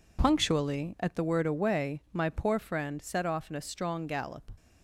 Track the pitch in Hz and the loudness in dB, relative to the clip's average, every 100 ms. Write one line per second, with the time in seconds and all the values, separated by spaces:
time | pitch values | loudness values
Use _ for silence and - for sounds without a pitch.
0 | _ - 277 302 - 156 143 143 160 - | _ 4 6 6 4 2 2 -2 -4 -4
1 | 175 - 160 165 160 151 214 175 139 151 | -2 0 2 2 2 2 2 2 0 -6
2 | _ 175 160 - 208 165 - 160 143 147 | _ -2 0 0 0 0 -2 -4 -4 -6
3 | - 180 175 160 - 151 - - 175 165 | -4 -2 0 -2 -4 -8 -8 -6 -4 -4
4 | 156 143 135 - - - - _ | -4 -4 -6 -10 -14 -18 -20 _